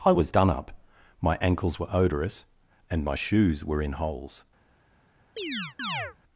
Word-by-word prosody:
I 190 - +8
was 180 - +4
done 95 -2 +6
up, - - -3 0.5
my - - +2
ankles 90 -3 +1
were - - -6
odorous, 90 -5 +1 0.4
and 80 -3 -1
my 70 -2 -2
shoes 95 -4 +3
were 75 0 -2
in 70 -2 -3
holes. 80 +2 -7
85 Hz, 130 wpm, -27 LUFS, 75-95 Hz, 0.5 s, I